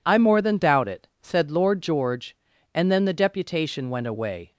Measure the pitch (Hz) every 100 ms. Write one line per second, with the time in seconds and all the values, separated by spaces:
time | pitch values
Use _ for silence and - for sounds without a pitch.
0 | 165 214 226 214 208 208 160 139 113 90
1 | _ _ - 175 147 160 190 202 165 151
2 | 123 123 - _ _ _ _ 156 185 190
3 | 196 175 196 196 180 170 156 - 127 123
4 | 120 110 107 90 87